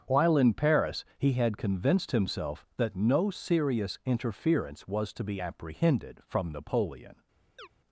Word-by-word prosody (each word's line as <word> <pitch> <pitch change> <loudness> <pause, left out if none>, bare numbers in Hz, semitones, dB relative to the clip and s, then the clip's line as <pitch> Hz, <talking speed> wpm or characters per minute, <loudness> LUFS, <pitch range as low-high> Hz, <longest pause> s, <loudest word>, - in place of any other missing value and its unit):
While 150 +5 +5
in 125 -5 +6
Paris 150 +5 +2
he 140 -1 +3
had 120 -4 +1
convinced 105 - +1
himself 100 -7 -2
that 110 -4 -1
no 130 - +3
serious 140 - -1
interference 130 +5 -1
was 105 +1 -3
to - - -6
be 100 -2 -5
apprehended 90 - -1
from 85 -4 -2
Napoleon. 75 0 -4
120 Hz, 130 wpm, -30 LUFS, 100-145 Hz, -, in